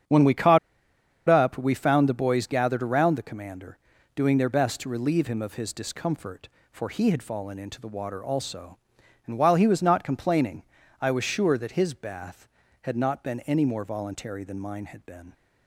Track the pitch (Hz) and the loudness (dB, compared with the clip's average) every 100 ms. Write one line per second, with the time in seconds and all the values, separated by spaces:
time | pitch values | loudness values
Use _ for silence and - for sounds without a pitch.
0 | _ 151 139 127 170 165 _ _ _ _ | _ 6 6 6 6 6 _ _ _ _
1 | _ _ - 165 127 - 131 127 147 143 | _ _ 4 6 4 0 -2 0 4 4
2 | 139 123 131 123 113 131 123 123 120 131 | 4 2 0 0 0 -2 0 -2 0 2
3 | 170 147 - 110 101 92 90 - _ _ | 2 0 -6 -12 -12 -14 -16 -20 _ _
4 | _ - 139 135 127 139 127 - 135 120 | _ -2 2 2 2 2 0 -2 -8 -4
5 | 131 165 143 113 107 - 110 - 110 - | 0 0 -2 -4 -6 -8 -8 -8 -10 -6
6 | 170 156 98 92 - _ _ - 110 - | -4 -4 -8 -16 -20 _ _ -10 -8 0
7 | 226 151 - 107 98 98 101 - 113 104 | 0 0 -4 -8 -8 -10 -12 -12 -12 -8
8 | 101 98 117 135 - 90 87 92 _ _ | -8 -8 -4 -4 -6 -12 -16 -20 _ _
9 | _ _ - 117 156 170 220 180 180 175 | _ _ -12 2 4 6 4 4 4 2
10 | - 135 - 165 117 82 _ _ _ _ | 0 -4 0 0 0 -4 _ _ _ _
11 | 135 127 - - 190 131 117 - 180 127 | -2 -2 -4 0 0 0 -2 -2 -2 -4
12 | 107 92 90 - _ _ _ _ - 120 | -12 -12 -14 -16 _ _ _ _ -6 -2
13 | 131 143 135 120 - 151 143 110 104 107 | -2 -2 -8 -8 -2 0 2 -2 -6 -6
14 | 101 98 113 98 98 98 101 104 104 107 | -6 -10 -10 -10 -10 -10 -10 -10 -12 -16
15 | 95 87 85 _ _ _ | -18 -20 -20 _ _ _